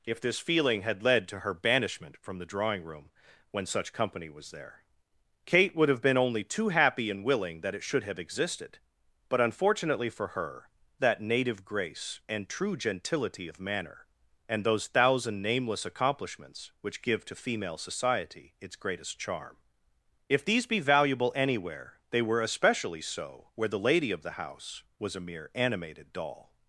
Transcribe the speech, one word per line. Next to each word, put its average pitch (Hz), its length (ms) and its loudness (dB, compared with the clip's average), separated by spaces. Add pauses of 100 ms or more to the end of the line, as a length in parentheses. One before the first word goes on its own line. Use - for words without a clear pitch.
If 113 160 -4
this 120 200 -2
feeling 139 420 2
had 101 220 -2
led 117 240 6
to 101 120 -8
her 101 140 -2
banishment 98 640 0
from 95 200 -10
the 87 60 -8
drawing 101 380 -2
room 78 280 -14 (400)
when 98 160 -2
such - 260 -2
company 90 360 -4
was 73 220 -16
there, - 320 -16 (640)
Kate 180 300 4
would 156 140 6
have 127 120 4
been 135 160 6
only 123 260 2
too 220 260 0
happy 135 420 4
and 98 120 -4
willing 95 380 0
that 95 140 -4
it 98 80 -10
should 135 200 0
have 95 140 -6
existed, - 600 -6 (500)
but 123 120 2
unfortunately 143 680 2
for 104 200 -4
her 71 400 -6 (320)
that 113 200 4
native 113 440 0
grace - 640 -6
and 107 200 -4
true 196 280 -4
gentility 98 720 -2
of 80 140 -12
manner, 95 460 -6 (440)
and 107 160 0
those 110 220 2
thousand 120 540 2
nameless 113 440 -2
accomplishments - 840 -4 (100)
which 101 200 -8
give 110 240 0
to - 100 -12
female 101 420 -6
society - 840 -4
its 95 160 -14
greatest 90 420 -6
charm; - 400 -8 (720)
if 135 120 4
these 233 240 2
be 220 140 -2
valuable 139 560 4
anywhere, 90 640 -2 (100)
they 120 120 2
were 113 180 2
especially 110 640 0
so 69 520 -10
where 110 140 0
the 104 100 0
lady 127 340 4
of 80 100 -4
the 85 180 -8
house - 440 -12 (140)
was 98 160 -4
a 95 60 -6
mere 85 340 -10
animated 87 600 -4
doll. 80 400 -8 (140)